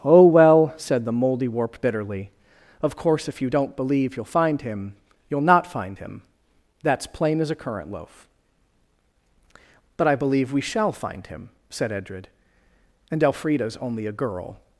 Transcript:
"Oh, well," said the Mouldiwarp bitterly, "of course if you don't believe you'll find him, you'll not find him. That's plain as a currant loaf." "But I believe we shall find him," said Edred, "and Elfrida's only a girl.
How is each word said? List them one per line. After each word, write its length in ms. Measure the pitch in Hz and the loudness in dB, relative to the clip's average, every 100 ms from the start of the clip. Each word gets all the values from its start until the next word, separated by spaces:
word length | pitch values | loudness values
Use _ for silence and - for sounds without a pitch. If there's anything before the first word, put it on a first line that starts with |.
"Oh, 220 | 139 175 | 8 10
well," 480 | 180 165 160 160 156 - | 10 10 8 8 4 -2
said 280 | - 131 | -2 -2
the 60 | 117 | 0
Mouldiwarp 720 | 117 127 127 127 113 117 - | 0 0 0 -2 -2 -4 -2
bitterly, 500 | 123 110 104 98 95 _ _ _ _ _ | -4 -2 -6 -8 -10 _ _ _ _ _
"of 140 | 151 | -6
course 320 | - 170 156 - | -2 -2 -2 -4
if 140 | - | -6
you 80 | 127 | -2
don't 280 | 143 139 - | -2 -2 -4
believe 400 | 131 139 131 120 | -2 0 -2 -6
you'll 100 | 107 | -4
find 360 | 170 165 147 | 0 0 -2
him, 340 | 120 104 98 98 _ _ _ | -6 -8 -10 -14 _ _ _
you'll 120 | 143 | -2
not 240 | 156 175 175 | 4 4 2
find 320 | 127 92 98 | -10 -10 -12
him. 240 | - 98 _ _ _ _ _ _ | -14 -16 _ _ _ _ _ _
That's 240 | 156 131 - | -2 -2 -6
plain 340 | - 160 160 | -4 -2 0
as 100 | 156 | -4
a 60 | 156 | -6
currant 340 | 131 104 80 | -8 -10 -10
loaf." 360 | 98 80 - _ _ _ _ _ _ _ _ _ _ _ _ _ - _ _ _ - | -14 -14 -20 _ _ _ _ _ _ _ _ _ _ _ _ _ -20 _ _ _ -2
"But 100 | 156 | 0
I 80 | 139 | 0
believe 360 | 143 135 127 | 0 0 0
we 100 | 143 | -4
shall 300 | - 226 208 | -4 -4 -4
find 340 | - - - - | -4 -12 -12 -16
him," 240 | 78 101 _ _ | -18 -18 _ _
said 220 | - 117 | -8 -6
Edred, 360 | 101 98 92 - _ _ _ _ _ _ _ _ | -6 -10 -16 -18 _ _ _ _ _ _ _ _
"and 140 | 160 | 0
Elfrida's 540 | 147 - 160 147 113 - | 0 0 -4 -2 -4 -6
only 280 | 127 113 107 | -8 -6 -8
a 60 | |
girl. 460 | 104 131 92 87 104 _ | -6 -6 -6 -10 -16 _